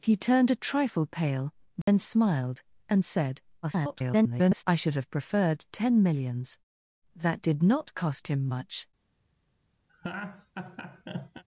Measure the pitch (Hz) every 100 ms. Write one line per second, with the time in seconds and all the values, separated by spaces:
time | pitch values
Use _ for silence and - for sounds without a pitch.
0 | - 208 - 254 247 254 - 285 269 165
1 | 156 - 156 135 139 _ - - 208 202
2 | - 226 220 143 127 127 _ - - 202
3 | 185 185 139 135 _ - 160 180 147 -
4 | 127 214 220 120 180 - - 170 160 143
5 | - 147 - 202 175 156 - - 240 233
6 | 185 147 127 123 127 - _ _ _ _
7 | _ - 170 160 165 147 175 277 - -
8 | 165 139 - 139 135 127 190 - - _
9 | _ _ _ _ _ _ _ _ _ _
10 | 175 185 202 - _ - 165 - - -
11 | - 180 - - _ _